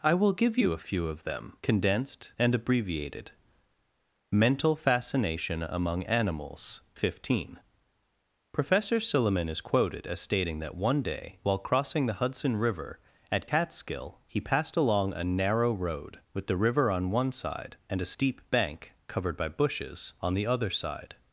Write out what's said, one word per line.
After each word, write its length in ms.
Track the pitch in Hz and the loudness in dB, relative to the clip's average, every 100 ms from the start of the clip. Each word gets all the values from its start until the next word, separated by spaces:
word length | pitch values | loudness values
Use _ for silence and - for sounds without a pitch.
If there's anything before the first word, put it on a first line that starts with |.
I 120 | 151 | 4
will 180 | 180 208 | 4 4
give 240 | 185 233 226 | 4 2 4
you 140 | 95 | 2
a 160 | 82 - | 0 -2
few 200 | 92 82 | 0 0
of 160 | 78 | -2
them, 340 | - 65 57 - | -6 -6 -8 -6
condensed, 720 | - 107 95 104 135 - - - | 0 2 4 2 -2 -10 -16 0
and 160 | 120 | 2
abbreviated. 760 | 120 117 123 98 80 71 - - - _ _ _ _ _ _ _ _ _ | 2 2 0 0 -4 -4 -10 -14 -20 _ _ _ _ _ _ _ _ _
Mental 440 | 104 113 135 160 | 4 4 4 2
Fascination 880 | 151 - 123 - 139 92 80 - 82 | 2 2 2 2 0 0 -2 -2 -2
Among 420 | 82 90 87 85 | -2 0 0 0
Animals 800 | - 117 104 78 71 73 - - _ | 0 2 2 -2 -6 -8 -8 -8 _
fifteen 680 | - 95 - - 117 73 - _ _ _ _ _ _ _ _ _ | -2 -2 -2 -2 -2 -2 -14 _ _ _ _ _ _ _ _ _
Professor 480 | - 139 190 - 226 | -6 0 0 2 -2
Silliman 480 | - 143 113 92 80 | 2 2 4 2 0
is 100 | 78 | -4
quoted 480 | - 131 98 - - | 0 2 2 -2 -6
as 140 | 87 | -6
stating 380 | - 98 87 78 | 0 0 0 -4
that 160 | 78 85 | -6 -2
one 260 | 104 147 | 0 0
day, 380 | 98 78 - - | 0 -6 -8 -4
while 140 | 98 98 | 0 0
crossing 480 | - 131 139 160 127 | 0 0 0 -2 -2
the 140 | 101 | 0
Hudson 360 | 127 139 139 107 | -2 0 -2 2
River, 440 | 117 87 69 - _ _ _ | 0 -2 -8 -12 _ _ _
at 180 | 101 | -2
Catskill, 760 | - 151 170 - - 69 67 - _ | 0 0 0 -6 -6 -8 -8 -14 _
he 120 | - | -4
passed 380 | - 139 156 - | 0 -2 0 0
along 380 | 135 104 98 | 4 4 2
a 100 | 85 | 0
narrow 480 | 87 92 95 113 120 | 0 2 2 2 0
road 460 | 101 90 73 71 - _ | 0 -2 -4 -8 -16 _
with 120 | 98 - | -8 -2
the 100 | 92 | 2
river 340 | 110 127 123 | 4 4 2
on 200 | 92 92 | 2 2
one 220 | 110 131 | 0 0
side, 440 | - 76 - - - _ | -2 -6 -6 -10 -16 _
and 120 | 95 | -2
a 120 | 90 | -2
steep 320 | - 135 - _ | 0 0 0 _
bank, 420 | 123 85 76 - _ - | 0 0 -4 -16 _ -6
covered 300 | - 90 80 | -2 -2 -2
by 120 | 80 | -4
bushes, 680 | - 143 - 67 - - - | 0 0 0 -8 -6 -8 -4
on 140 | 90 | 0
the 120 | 92 104 | 0 0
other 240 | 123 104 | 0 0
side. 440 | - 80 71 - - _ | -2 -4 -8 -12 -20 _